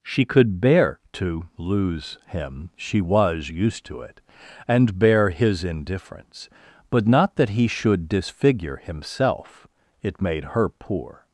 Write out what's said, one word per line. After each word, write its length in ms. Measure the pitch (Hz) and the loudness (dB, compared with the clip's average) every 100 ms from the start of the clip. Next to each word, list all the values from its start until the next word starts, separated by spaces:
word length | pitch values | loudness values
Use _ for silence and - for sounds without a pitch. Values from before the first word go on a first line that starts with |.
She 220 | - - | -6 -2
could 360 | 127 135 120 90 | 2 4 4 2
bear 380 | 123 170 95 - _ | 4 4 2 -4 _
to 300 | - 90 82 82 - | -6 -4 -4 -10 -12
lose 600 | 87 101 95 82 - - _ | -4 0 0 -2 -8 -18 _
him 440 | 85 71 67 85 | -8 -8 -10 -16
she 260 | _ - 107 | _ -4 -2
was 480 | 87 104 98 82 76 | 2 2 2 -2 -8
used 360 | 80 110 - | -2 -2 -4
to 160 | - - | -14 -14
it 180 | - _ _ _ - - - | -14 _ _ _ -20 -14 0
and 300 | 120 123 92 | 2 2 4
bear 320 | 110 110 104 | 4 6 2
his 340 | 87 113 92 | 2 0 0
indifference, 880 | 90 78 73 95 - - _ - - _ - _ _ | -4 -6 -6 -8 -10 -20 _ -20 -20 _ -20 _ _
but 160 | 120 107 | 0 4
not 300 | 131 196 - | 4 4 0
that 140 | 120 | 0
he 180 | 107 113 | 2 -2
should 400 | - 113 95 80 | 0 2 0 0
disfigure 680 | 101 - - 139 123 78 67 | -4 -4 2 2 2 -6 -10
himself; 920 | - 76 - - 135 - - - _ _ _ _ | -12 -12 -12 -2 -2 -2 -10 -20 _ _ _ _
it 200 | 104 - | -8 -4
made 340 | 95 78 - 117 | -4 -4 -4 -2
her 140 | 101 | -2
poor. 560 | _ - 95 60 - _ | _ -6 -6 -6 -18 _